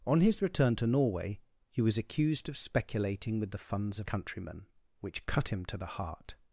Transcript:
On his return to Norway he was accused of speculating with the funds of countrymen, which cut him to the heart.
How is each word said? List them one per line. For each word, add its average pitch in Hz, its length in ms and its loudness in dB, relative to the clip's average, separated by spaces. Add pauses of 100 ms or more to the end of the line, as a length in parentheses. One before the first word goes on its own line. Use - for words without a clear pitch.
On 147 160 6
his 214 200 4
return 135 360 4
to 117 100 0
Norway 107 540 2 (280)
he - 120 0
was 110 160 4
accused 151 520 0
of 147 80 -6
speculating 110 840 -2
with 104 120 -4
the 101 60 -8
funds 104 420 -4
of 104 100 -6
countrymen, 92 640 -6 (340)
which - 240 -8
cut - 240 2
him 92 180 -2
to - 100 -8
the 87 100 -8
heart. - 480 -8 (180)